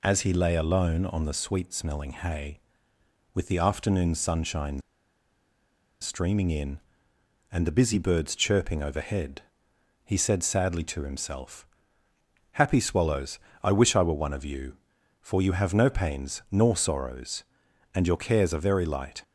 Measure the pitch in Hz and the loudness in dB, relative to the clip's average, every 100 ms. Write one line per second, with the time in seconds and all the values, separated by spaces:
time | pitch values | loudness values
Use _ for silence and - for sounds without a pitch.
0 | 98 98 98 90 87 82 80 92 87 82 | 2 2 2 2 2 2 2 2 2 0
1 | 95 80 76 71 - 95 87 - 80 73 | -2 -4 -4 -4 -4 -4 -4 -8 -6 -6
2 | 71 67 87 78 71 71 _ _ _ _ | -8 -8 -6 -6 -8 -12 _ _ _ _
3 | _ _ _ 92 - 90 90 98 - 92 | _ _ _ -8 -2 2 2 2 0 2
4 | 87 80 - 82 80 80 73 71 - _ | 2 0 -2 -2 -2 -4 -4 -6 -10 _
5 | _ _ _ _ _ _ _ _ _ _ | _ _ _ _ _ _ _ _ _ _
6 | - - 87 104 90 78 69 69 _ _ | -12 -2 0 2 2 0 -4 -8 _ _
7 | _ _ _ _ _ 90 82 80 120 107 | _ _ _ _ _ -2 2 2 2 2
8 | 92 85 76 - - 101 - 78 73 69 | 2 0 0 -4 2 2 0 -4 -4 -6
9 | - 101 71 69 _ _ _ _ _ _ | -4 -4 -4 -12 _ _ _ _ _ _
10 | _ 98 - 98 - 98 92 85 80 - | _ -2 0 0 0 0 0 -2 -6 -6
11 | 69 69 - 67 64 - - _ _ _ | -8 -8 -8 -10 -12 -18 -20 _ _ _
12 | _ _ _ _ _ - 147 135 - 95 | _ _ _ _ _ 0 4 4 2 2
13 | 80 69 67 - _ _ 101 101 120 107 | 2 0 -4 -12 _ _ 2 6 6 6
14 | 85 76 76 71 71 67 67 - _ _ | 4 2 -2 -4 -6 -8 -10 -14 _ _
15 | _ _ - 95 95 87 98 101 127 - | _ _ -2 2 2 2 2 4 4 2
16 | 85 69 67 - _ 98 117 95 - 69 | -2 -4 -8 -12 _ 2 4 4 0 -2
17 | 65 64 62 - _ _ _ _ _ 95 | -4 -10 -12 -12 _ _ _ _ _ 0
18 | 87 85 - 113 90 82 95 98 82 67 | 2 0 2 2 2 0 0 0 0 -4
19 | 65 - _ | -6 -14 _